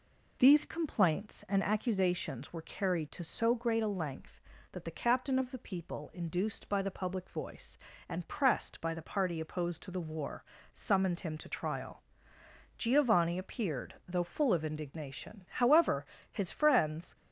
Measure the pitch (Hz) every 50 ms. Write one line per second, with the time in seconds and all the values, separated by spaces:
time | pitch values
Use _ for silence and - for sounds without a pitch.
0 | _ _ _ _ _ _ _ - 240 269 285 294 - _ - 339 330 - - -
1 | 196 165 156 - - - - - - - 202 196 - 175 214 214 - 247 208 185
2 | 190 180 180 - - - 135 131 147 - - 165 160 - - - 208 185 180 170
3 | 156 - - - 165 - - - 226 226 247 226 - 233 226 226 226 208 202 185
4 | 165 143 135 - - - - - _ - - - - _ - - - - - -
5 | - 240 247 254 - - 262 262 254 247 - - - - 190 175 165 - 135 117
6 | 151 - - 180 170 165 160 175 202 220 - - - - 208 196 185 190 - -
7 | 185 180 180 185 - - - 160 131 - - - - - - _ - - - -
8 | - - 160 180 175 - - - 285 254 180 - - - - - - 165 160 165
9 | - - - 196 190 180 170 160 160 - - 180 175 175 170 - - - 175 185
10 | 165 156 156 160 143 - - - _ - - - - - _ - - - 208 190
11 | 190 185 175 - - 165 156 151 - 151 - - - 156 143 131 127 - - -
12 | _ _ _ _ _ - - - - - - - - _ _ - - 226 254 294
13 | 269 240 208 175 165 170 175 180 - - - - 226 175 143 123 92 - - -
14 | _ - 175 180 175 - - - 302 262 196 156 151 151 151 147 156 139 - 165
15 | 151 135 - - - - - 190 - _ - - 240 240 294 330 - - 147 139
16 | - - - - - _ _ - 190 - - - 302 302 277 196 156 151 156 160
17 | - - - _ _ _